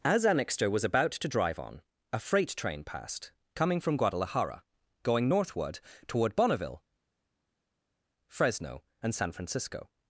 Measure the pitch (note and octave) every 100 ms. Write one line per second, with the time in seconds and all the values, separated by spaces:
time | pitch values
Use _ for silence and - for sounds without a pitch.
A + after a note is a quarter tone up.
0 | C#3+ A3 A3 E3 A#2+ - G#2 G#2 G2 C3
1 | C3 - D#3+ A#2+ E2+ D#2 A#1 A1+ _ _
2 | _ A2 - G3+ F#3 - G2+ D2 D2 C#2
3 | - - - _ _ - E3 F3 E3 D3
4 | A2 F2+ F#2 C3+ E2 G#1+ _ _ _ _
5 | - A#2 B2 F#3+ F#3+ - D2 D#2+ - -
6 | - B2 A2+ - A#3 A#2+ D2+ B1 _ _
7 | _ _ _ _ _ _ _ _ _ _
8 | _ _ _ - C#3+ - D#2 B1+ _ _
9 | A2+ - F2+ - F2 C3 - - - _